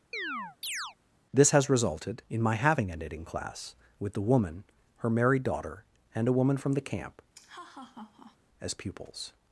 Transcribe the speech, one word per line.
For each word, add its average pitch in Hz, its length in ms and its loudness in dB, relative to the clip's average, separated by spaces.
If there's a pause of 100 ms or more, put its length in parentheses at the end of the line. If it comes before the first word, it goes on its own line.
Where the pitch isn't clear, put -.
(1300)
This 143 200 8
has 139 180 4
resulted 113 600 -2
in 110 100 -2
my 113 140 4
having 123 360 2
a 82 60 -8
knitting 80 300 -8
class, - 480 -8 (260)
with 101 140 -6
the 107 80 -2
woman, 101 420 2 (320)
her 120 120 -2
married 123 340 4
daughter, 80 400 -4 (320)
and 113 140 2
a 127 40 4
woman 131 240 4
from 139 160 -2
the 139 80 0
camp, - 400 -8 (1400)
as - 120 -6
pupils. - 600 -12 (180)